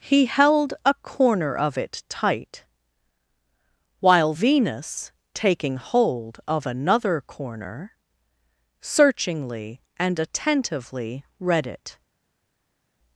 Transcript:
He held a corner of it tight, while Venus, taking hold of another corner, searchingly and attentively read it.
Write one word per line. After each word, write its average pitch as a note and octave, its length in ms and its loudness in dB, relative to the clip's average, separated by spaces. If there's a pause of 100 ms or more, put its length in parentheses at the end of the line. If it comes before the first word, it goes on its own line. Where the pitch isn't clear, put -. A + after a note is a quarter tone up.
He C#4 220 4
held D4 480 2 (100)
a C#4 120 2
corner F#3+ 600 0
of C#3+ 220 -2
it - 320 -8
tight, - 560 -4 (1300)
while F3 340 4
Venus, E3+ 800 0 (220)
taking D#3+ 460 0
hold B2 680 0
of D#3 200 -2
another D#3 560 0
corner, A#2 720 -12 (920)
searchingly C#3 1000 0 (180)
and F3+ 220 -2
attentively C#3 1040 -4 (160)
read E3+ 260 0
it. - 300 -12 (1200)